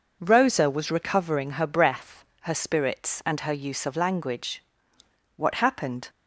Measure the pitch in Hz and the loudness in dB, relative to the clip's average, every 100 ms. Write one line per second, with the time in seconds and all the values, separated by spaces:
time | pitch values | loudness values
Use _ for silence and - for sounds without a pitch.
0 | _ _ 175 233 269 - 147 143 151 160 | _ _ 4 6 6 4 2 2 -2 -4
1 | - 196 165 147 139 139 160 151 156 127 | 0 -2 0 -2 -2 -4 -2 4 4 2
2 | - - _ _ - 160 - 160 135 - | -14 -20 _ _ -6 -6 -2 0 0 -2
3 | - - - 151 151 147 139 135 143 143 | -8 -6 -4 -4 -4 -4 -6 -6 -6 -2
4 | 180 185 135 120 - - _ _ _ _ | -2 -2 -4 -6 -8 -12 _ _ _ _
5 | _ _ _ - 151 - 247 - 139 123 | _ _ _ -2 -2 2 0 0 -6 -6
6 | - _ | -10 _